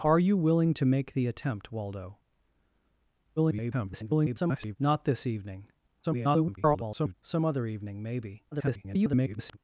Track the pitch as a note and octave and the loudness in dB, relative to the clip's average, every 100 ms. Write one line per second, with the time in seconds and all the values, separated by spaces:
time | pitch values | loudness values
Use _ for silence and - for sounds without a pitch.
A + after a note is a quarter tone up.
0 | D3+ E3 F3+ G3+ D#3+ E3 E3 D#3 C3 C3+ | 6 4 6 4 4 4 4 4 4 4
1 | C3+ C3+ B2 - D3 G#2 - A2+ G2+ G2 | 0 -2 -2 -2 -4 -6 -6 -8 -6 -8
2 | F#2 G2 _ _ _ _ _ _ _ _ | -12 -16 _ _ _ _ _ _ _ _
3 | _ _ _ D#3 D#3+ G#2+ A#2 B2 G2 F2+ | _ _ _ 0 0 2 -2 -2 -4 -8
4 | G#2+ D#3 D3+ A#2 E3+ C#3 A2 G2+ C#3+ D3+ | 0 2 2 0 -2 -2 -6 -2 0 2
5 | - B2 B2+ A2 G2+ F#2+ G#2 _ _ _ | 0 -2 -2 -6 -8 -14 -16 _ _ _
6 | E3 B2+ B2 D3+ D#3+ G2 D3+ D3 A2+ G#2+ | -4 -2 2 2 2 2 2 2 -2 -4
7 | D3+ F2+ - E3 D#3+ C3+ A2+ G#2+ G#2 G2+ | -4 -4 -4 0 0 0 -4 -4 -8 -8
8 | A2+ B2 A2 G2+ _ D3 C#3 G#2+ G2 G2+ | -6 -6 -8 -14 _ -4 -2 -4 -4 0
9 | G3+ C3 C3 G#2+ - - | 2 2 2 -4 -10 -12